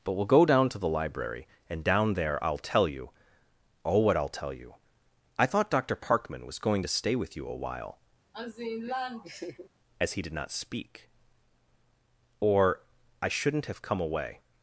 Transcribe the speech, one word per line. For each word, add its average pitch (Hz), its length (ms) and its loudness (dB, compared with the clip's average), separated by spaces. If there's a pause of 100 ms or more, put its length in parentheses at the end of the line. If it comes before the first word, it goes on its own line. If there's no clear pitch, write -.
But 101 100 -2
we'll 98 120 0
go 135 200 8
down 131 240 4
to 107 100 -8
the 95 80 -2
library, 67 600 -4 (220)
and 82 140 -6
down 104 300 4
there 78 300 -2
I'll 76 140 -2
tell 98 300 2
you 65 240 -8 (720)
oh, 90 140 2
what 104 200 6
I'll 73 120 0
tell 71 240 -8
you! 62 220 -16 (640)
I 123 80 4
thought 202 240 0
Doctor 131 240 0
Parkman 65 500 0
was 65 140 -12
going 104 240 2
to 87 80 -4
stay - 260 -2
with 101 220 -4
you 67 100 -8
a 62 100 -8
while," 62 420 -8 (2000)
as - 120 -2
he 98 80 -6
did 80 120 -10
not 73 200 -8
speak - 560 -10 (1300)
"or 98 400 4 (420)
I 104 60 -2
shouldn't 147 380 -2
have - 160 -8
come 101 180 -2
away." 76 400 -4 (240)